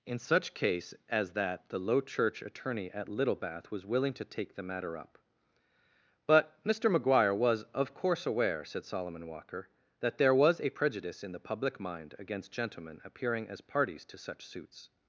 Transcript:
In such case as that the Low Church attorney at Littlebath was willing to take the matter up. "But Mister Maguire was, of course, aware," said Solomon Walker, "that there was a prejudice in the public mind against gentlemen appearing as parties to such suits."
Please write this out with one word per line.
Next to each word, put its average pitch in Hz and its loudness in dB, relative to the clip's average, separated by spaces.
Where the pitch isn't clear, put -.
In 123 -6
such - 2
case 90 0
as 104 0
that 92 -2
the 104 -4
Low 107 2
Church 117 0
attorney 107 -6
at 101 -6
Littlebath 98 -2
was 95 -6
willing 127 0
to 113 -8
take - -8
the 98 -6
matter 92 -4
up. - -16
"But 156 6
Mister 214 2
Maguire 123 6
was, 113 2
of - -2
course, - -2
aware," 104 0
said 90 -8
Solomon 87 -6
Walker, 82 -10
"that 120 -2
there 135 6
was 151 6
a 139 -2
prejudice 104 -4
in 92 -8
the 90 -10
public 113 -4
mind 82 -8
against 98 -8
gentlemen 80 -8
appearing 113 -4
as 101 -10
parties 110 -2
to - -18
such - -12
suits." - -16